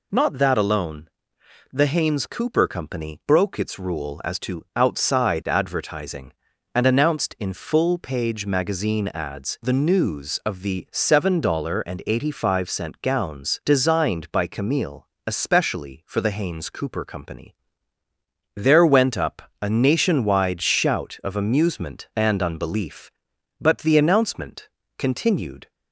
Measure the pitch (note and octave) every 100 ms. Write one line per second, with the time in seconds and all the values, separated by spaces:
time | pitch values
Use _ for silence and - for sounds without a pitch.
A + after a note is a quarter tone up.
0 | _ A3 D4 C#3 C#3 A#2+ G2+ G#2 E2+ D2+
1 | D#2 _ _ _ _ - _ C3 C#3+ E3
2 | D#3 D3 - - A#3 A#2+ F#2 F#2 D#2+ E2
3 | D#2 D2+ - D#3 G3 - F#2+ - F#2 D#2+
4 | D2 D2 - F2+ - E2+ - A#2+ B2 -
5 | - C3 A#2 E2 E2 E2 G2 F2 - D#2+
6 | D2 C#2+ C2+ _ _ _ _ A#2+ B2+ C3
7 | D#3 D3+ - - G2 F#2 - D#3 E3+ F3
8 | - B2+ A#2 A2 G2+ F#2+ F#2 F#2 G#2+ G#2+
9 | G2 D#2+ D2+ C#2 C2 - A#2 C3 D3+ F#3+
10 | A#2+ D2 C#2 - A2 F#2+ G2 F#2 - -
11 | - D3 F3 F3+ A2 D#2+ D#2 F#2+ - F#2
12 | - A#2 D3 - G#2+ F#2+ F#2 - E2 -
13 | B2+ C3 E2+ C#2+ C#2 - - C#3 C#3+ D#3+
14 | D3 E2+ D#2+ F#2+ F2 - G2+ C#3 D#2+ C#2+
15 | _ _ - - - F3 - F2+ C#2+ C2+
16 | _ A#2 G2+ G2 F#2 E2 - - C#3 -
17 | D2 D#2 D2 B1 C2+ _ _ _ _ _
18 | _ _ _ _ _ - G#2+ D#3 E3+ C3
19 | C3 G#2+ D#2 - - _ G#2 A2 C3 D#3+
20 | - D3+ G#2 G2 F#2 F2 - - D3+ G#2+
21 | C#2+ - G2 G2 G2+ C3 E3 - D#2+ C2+
22 | - - A2 G2+ F2+ E2 D#2+ G#2 D#2+ -
23 | - _ _ _ _ _ D#3 - D#3 D3+
24 | D3+ G3+ A3+ - D2 - - _ _ -
25 | C3 B2 A#3 F3 D#2 C2+ - _ _